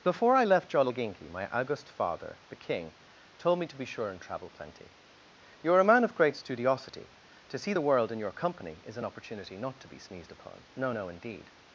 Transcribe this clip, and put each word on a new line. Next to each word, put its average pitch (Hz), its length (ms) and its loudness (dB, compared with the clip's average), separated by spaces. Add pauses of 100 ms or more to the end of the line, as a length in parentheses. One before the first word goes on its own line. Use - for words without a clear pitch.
Before 233 320 4
I 262 100 6
left 190 260 4
Jolliginki 120 580 2
my 92 200 -6
august 131 380 -2
father, 82 520 -4 (100)
the 123 60 -12
King, 87 380 -6 (440)
told 175 220 2
me 170 80 -4
to 135 100 -14
be 131 80 -6
sure 113 240 -4
and 92 100 -8
travel 87 300 -10
plenty. - 460 -16 (680)
You 156 140 0
are 185 40 8
a 190 40 6
man 233 200 8
of 220 120 -2
great 151 180 6
studiosity. - 800 -2 (380)
To 135 100 -6
see 202 140 -4
the 185 100 2
world 123 320 4
in 113 60 -6
your 104 120 -4
company 92 540 -6
is 113 120 -12
an 117 80 -6
opportunity 98 540 -10
not 127 220 -8
to - 80 -18
be 67 100 -18
sneezed 87 320 -16
upon. - 360 -18 (100)
No, 131 160 -2
no, 104 180 -4
indeed." 87 420 -12 (240)